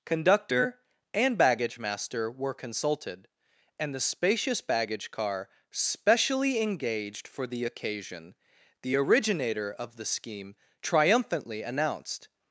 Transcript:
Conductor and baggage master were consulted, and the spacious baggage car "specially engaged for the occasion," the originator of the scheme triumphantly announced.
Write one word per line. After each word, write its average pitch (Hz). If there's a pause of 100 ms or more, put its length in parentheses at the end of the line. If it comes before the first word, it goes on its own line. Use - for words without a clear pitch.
Conductor 214 (340)
and 247
baggage 123
master 113
were 135
consulted, 117 (520)
and 147
the 131
spacious 220
baggage 113
car 101 (220)
"specially 262
engaged 113
for 131
the 120
occasion," 98 (480)
the 127
originator 139
of 120
the 113
scheme 98 (280)
triumphantly 156
announced. 127 (220)